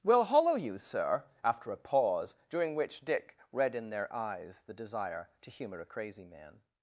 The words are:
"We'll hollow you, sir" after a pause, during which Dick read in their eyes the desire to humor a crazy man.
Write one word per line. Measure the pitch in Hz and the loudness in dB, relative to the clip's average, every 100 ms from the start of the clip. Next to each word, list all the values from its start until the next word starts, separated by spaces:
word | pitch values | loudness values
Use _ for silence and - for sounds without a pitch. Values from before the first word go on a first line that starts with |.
"We'll | 190 240 | 8 6
hollow | 202 294 330 | 8 6 6
you, | 285 131 95 | 2 -2 -6
sir" | - 107 76 139 - _ | -6 -2 0 0 -2 _
after | 117 - 117 | -2 -2 -6
a | 98 | -10
pause, | - 139 110 90 87 - _ | 2 4 4 0 -4 -12 _
during | 170 165 151 | -2 0 0
which | 143 - | -2 -4
Dick | 139 113 - _ - | -2 -2 -2 _ -8
read | 123 135 | 0 0
in | 117 110 | -2 -6
their | 107 101 | -6 -4
eyes | 120 110 92 87 92 | -4 -6 -6 -12 -16
the | - | -18
desire | 92 110 110 98 85 85 _ | -14 -8 -6 -4 -6 -10 _
to | - | -20
humor | - 117 90 | -12 -10 -10
a | 85 | -10
crazy | 120 107 101 | -8 -8 -10
man. | 90 80 76 107 _ _ | -18 -18 -20 -20 _ _